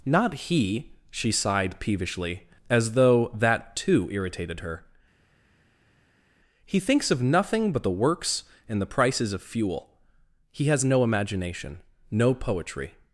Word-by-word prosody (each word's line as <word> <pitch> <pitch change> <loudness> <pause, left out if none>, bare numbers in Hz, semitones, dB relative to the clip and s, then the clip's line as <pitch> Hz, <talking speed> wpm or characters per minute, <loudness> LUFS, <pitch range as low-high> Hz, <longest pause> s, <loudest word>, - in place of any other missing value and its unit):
"Not 230 - +3
he," 130 - -2 0.2
she 115 - -2
sighed 100 -3 +1
peevishly, 90 -3 -4 0.2
as 115 -2 +3
though 125 -2 +5
that 115 0 +1
too 185 - +2
irritated 90 -3 -6
her. 85 0 -10 1.8
"He 195 - 0
thinks 275 +8 +2
of 130 - +2
nothing 195 - +2
but - - -2
the 95 - 0
works 90 - 0 0.2
and 105 -3 -2
the 95 - -3
prices 120 -1 +1
of 95 - -7
fuel. 110 -6 -5 0.5
He 145 - -3
has 145 -3 +3
no 130 -1 +4
imagination, 100 -6 -3 0.3
no 120 +4 +4
poetry." - - -6
115 Hz, 130 wpm, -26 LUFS, 95-130 Hz, 1.8 s, though